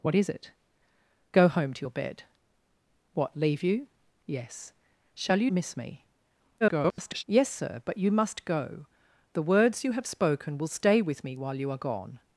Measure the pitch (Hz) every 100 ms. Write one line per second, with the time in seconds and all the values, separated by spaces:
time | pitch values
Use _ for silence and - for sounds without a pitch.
0 | - 185 190 - - _ _ _ _ _
1 | _ _ _ 190 180 170 139 131 139 139
2 | 135 - - _ _ _ _ _ _ _
3 | _ 165 139 147 151 147 175 220 285 _
4 | _ _ - 135 120 - - _ _ _
5 | _ - - 196 254 180 - - 117 -
6 | _ _ _ _ _ _ 214 156 147 -
7 | - - - 214 277 - - 110 - 214
8 | 190 214 214 - - 160 123 - 147 _
9 | _ _ _ - 151 196 233 220 269 240
10 | - - 175 143 - 143 160 - 208 226
11 | 175 143 135 131 135 135 135 131 139 107
12 | 98 127 _